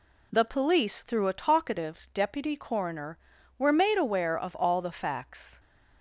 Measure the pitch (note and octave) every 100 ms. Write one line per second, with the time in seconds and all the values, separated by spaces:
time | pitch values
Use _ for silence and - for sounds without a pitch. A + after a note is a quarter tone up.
0 | _ _ _ G#3 A3+ C#4 C#4 F4 G#3 -
1 | - A3+ F#3+ F#3 - D#4+ D#4+ G3+ D#3+ E3
2 | - - G3+ C#4+ D4+ C#4+ - G#3+ F3+ D#3+
3 | D3 E3 _ _ _ _ C#4 D4+ G4+ G#4
4 | C4 G3 E3 E3 F3+ - F3+ F3+ F3 -
5 | E3 C3 - - - - _ _ _ _